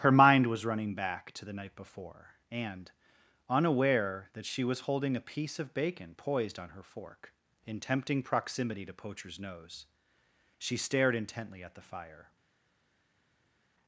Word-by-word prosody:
Her 135 - +7
mind 135 -1 +10
was 115 -1 -2
running 110 -3 -2
back - - -5
to - - -11
the 105 - -11
night 100 -1 -11
before, - - -16 0.2
and, 105 -7 -7 0.6
unaware 125 - +3
that 110 -2 -10
she 130 - -2
was 130 +1 -2
holding 140 -1 0
a 120 - -7
piece 150 +1 -6
of 145 -5 -7
bacon 140 - -4
poised 115 - -3
on 90 -2 -11
her - - -18
fork - - -17 0.3
in 110 -2 -9
tempting 135 +1 0
proximity 120 -4 -2
to 95 - -14
Poacher's 95 -3 -12
nose, 85 -5 -13 0.7
she 120 - -3
stared 130 +2 +3
intently 110 -4 -7
at 85 - -16
the - - -19
fire. - - -15
115 Hz, 150 wpm, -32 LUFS, 100-135 Hz, 0.7 s, mind